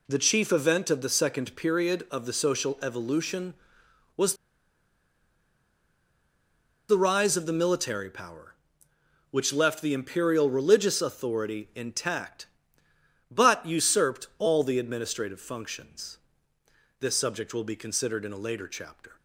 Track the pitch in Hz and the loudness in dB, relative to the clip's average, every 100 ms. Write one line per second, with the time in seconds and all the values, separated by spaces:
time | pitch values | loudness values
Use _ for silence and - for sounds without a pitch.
0 | - 135 - 220 208 170 147 170 190 143 | -2 2 2 2 2 4 4 2 2 -2
1 | 131 - 151 143 123 - 160 165 170 180 | 0 0 0 -2 -8 -4 -2 0 0 -2
2 | - 135 117 117 147 127 139 139 139 120 | -4 -6 -4 -2 0 0 -2 -4 -4 -4
3 | 117 151 165 185 180 - _ _ _ _ | -2 -2 -2 -6 -8 -12 _ _ _ _
4 | _ - 190 - _ _ _ _ _ _ | _ -2 0 0 _ _ _ _ _ _
5 | _ _ _ _ _ _ _ _ _ _ | _ _ _ _ _ _ _ _ _ _
6 | _ _ _ _ _ _ _ _ - 202 | _ _ _ _ _ _ _ _ 2 4
7 | 190 196 202 185 160 165 175 175 131 104 | 4 4 2 0 0 0 2 2 0 -4
8 | 95 - 90 82 87 _ _ _ _ _ | -6 -12 -14 -16 -20 _ _ _ _ _
9 | _ _ _ 135 135 143 156 151 151 135 | _ _ _ -2 0 2 2 2 -2 -2
10 | 131 175 170 160 147 131 143 214 190 - | -2 0 2 4 4 2 6 6 6 0
11 | 151 - 127 113 107 107 107 127 117 - | -4 -4 -4 -2 -4 -6 -10 -10 -8 -6
12 | 175 160 98 - - _ _ _ _ _ | -4 -6 -8 -16 -20 _ _ _ _ _
13 | _ _ _ 123 247 208 160 165 - 208 | _ _ _ 4 6 6 0 0 2 4
14 | 143 127 - _ 165 156 135 123 120 120 | 2 0 -16 _ 2 4 4 0 -2 -6
15 | 113 - 104 95 - 123 107 - - - | -6 -4 -6 -8 -12 -10 -10 -12 -12 -14
16 | - - _ _ _ _ _ _ _ _ | -14 -14 _ _ _ _ _ _ _ _
17 | 131 - 127 107 107 120 110 110 113 - | -2 0 -2 -4 -6 -6 -6 -8 -4 -4
18 | 123 110 104 98 110 113 95 - 78 - | -2 -4 -6 -8 -6 -6 -8 -12 -14 -18
19 | - - | -20 -20